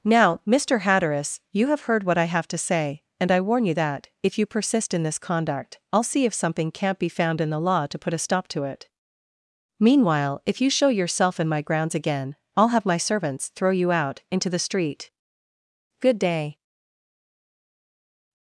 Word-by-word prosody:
Now, 215 -5 +5
Mister 260 +2 +3
Hatteras, 170 -8 +1
you 215 +5 +2
have 300 0 0
heard 225 -3 0
what 175 -2 +1
I 170 - +4
have 170 -1 -2
to 170 - -5
say, 155 -3 -2 0.2
and 180 +1 +1
I 180 - +5
warn 230 +5 +1
you 165 -5 0
that, 150 -5 -2 0.2
if 195 +1 0
you 210 - +2
persist 215 -1 -1
in 170 - -1
this 155 -1 -2
conduct, 160 -6 -4
I'll 205 +3 +4
see 265 +3 +1
if 230 - 0
something 165 -4 -2
can't 195 +1 -2
be 175 - -2
found 165 -1 -1
in 160 -2 -1
the 155 - -2
law 175 -2 +1
to 145 - -9
put 175 - -5
a - - -1
stop 185 +3 -1
to 155 -5 -4
it. 135 -1 -9 0.9
Meanwhile, 165 - +4
if 205 - -1
you 265 +1 +3
show 280 +1 +5
yourself 185 -4 +1
in 170 - 0
my 155 -1 -1
grounds 160 +2 -2
again, 145 -4 -3 0.2
I'll 215 +3 +7
have 230 -2 +1
my 175 -3 +2
servants 160 -7 -2
throw 185 0 0
you 180 -1 +1
out 155 -5 -1
into 185 0 0
the 180 -1 -2
street! 165 -5 -3 0.9
Good 260 -2 +3
day." 160 -6 -2
180 Hz, 190 wpm, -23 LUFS, 160-210 Hz, 0.9 s, I'll